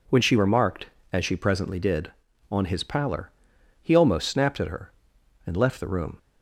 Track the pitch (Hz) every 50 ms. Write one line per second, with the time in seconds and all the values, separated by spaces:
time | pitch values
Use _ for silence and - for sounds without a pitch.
0 | _ - - 127 - - 135 110 98 98 107 123 117 92 - - - - _ _
1 | _ _ - 110 101 - 95 87 - 104 95 95 95 87 95 90 95 101 87 76
2 | - - - _ _ _ _ _ _ _ 104 101 95 82 92 85 - - - 147
3 | 143 131 85 - - - _ _ _ _ _ _ _ _ _ _ _ - 160 170
4 | 170 135 87 80 - - - 135 139 139 - - 95 82 85 - - - _ _
5 | _ _ _ _ _ _ _ _ _ - 82 92 120 131 - - - - 92 90
6 | 80 - - - _ _ _ _